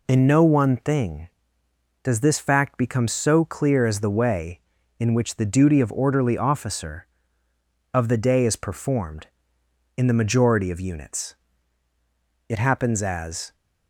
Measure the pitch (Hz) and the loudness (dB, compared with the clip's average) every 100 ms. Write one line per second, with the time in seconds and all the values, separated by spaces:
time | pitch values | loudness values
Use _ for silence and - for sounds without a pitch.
0 | - 131 131 151 165 147 139 123 - 151 | 2 2 4 6 6 4 2 0 -2 -2
1 | 98 73 82 _ _ _ _ _ _ _ | -4 -8 -16 _ _ _ _ _ _ _
2 | - 113 143 143 - 139 139 - 127 131 | -4 0 0 0 0 0 0 -4 -4 -2
3 | 117 - 151 160 160 - 147 139 117 101 | -2 -2 2 2 0 -2 0 2 2 0
4 | 104 101 120 95 82 90 _ _ _ _ | -2 0 0 -2 -6 -14 _ _ _ _
5 | 117 117 110 - 107 127 143 147 117 - | 0 0 -2 -4 -2 4 4 4 0 -2
6 | 139 135 123 113 123 143 110 - 80 80 | -2 0 0 -2 -2 -4 -6 -10 -10 -14
7 | _ _ _ _ _ _ _ _ _ 127 | _ _ _ _ _ _ _ _ _ -2
8 | 117 117 123 127 120 - - - - 127 | 0 0 2 2 2 -2 -8 -8 -4 -4
9 | 82 78 - _ _ _ _ _ _ - | -4 -12 -18 _ _ _ _ _ _ -2
10 | 123 117 107 123 123 110 92 85 92 82 | 0 2 2 2 4 2 0 -4 -8 -8
11 | 64 - - _ _ _ _ _ _ _ | -10 -12 -12 _ _ _ _ _ _ _
12 | _ _ _ _ _ 107 131 127 120 107 | _ _ _ _ _ -2 0 0 -2 -2
13 | 98 87 82 82 - _ _ _ | -4 -6 -8 -12 -14 _ _ _